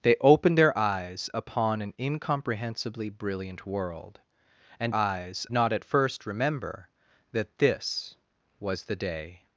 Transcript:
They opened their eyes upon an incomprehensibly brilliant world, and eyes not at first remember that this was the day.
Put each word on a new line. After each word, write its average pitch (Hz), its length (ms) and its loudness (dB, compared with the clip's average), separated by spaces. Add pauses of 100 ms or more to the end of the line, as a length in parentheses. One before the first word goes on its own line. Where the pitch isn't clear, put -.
They 120 180 6
opened 156 360 8
their 156 200 4
eyes 95 560 -2
upon 110 480 -2
an 101 160 -8
incomprehensibly 120 1120 -4
brilliant 95 560 -6
world, 95 540 -6 (600)
and 117 140 -2
eyes 95 580 -2
not 117 200 2
at 104 120 -2
first - 420 0
remember 110 640 -4 (440)
that 110 260 -4
this - 580 0 (440)
was 95 240 -4
the 104 120 -4
day. 85 460 -8 (140)